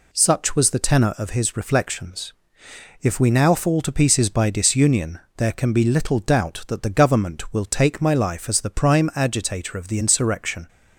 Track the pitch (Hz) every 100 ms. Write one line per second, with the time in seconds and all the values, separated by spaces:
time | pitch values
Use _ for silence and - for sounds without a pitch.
0 | _ - - 156 - - 135 127 - 139
1 | 110 110 107 123 117 - - 131 - -
2 | 90 90 - _ _ _ - - - _
3 | 123 - 123 123 147 170 175 160 147 139
4 | 147 - 107 110 107 104 - 131 143 117
5 | 80 90 _ - 113 - 127 113 117 143
6 | - 123 - 139 85 - - 110 110 95
7 | 143 123 95 78 - 113 98 - 143 -
8 | 156 143 98 85 - 110 104 - 143 151
9 | 160 - 135 113 - 95 - 98 90 107
10 | 110 - 120 104 - - 85 _ _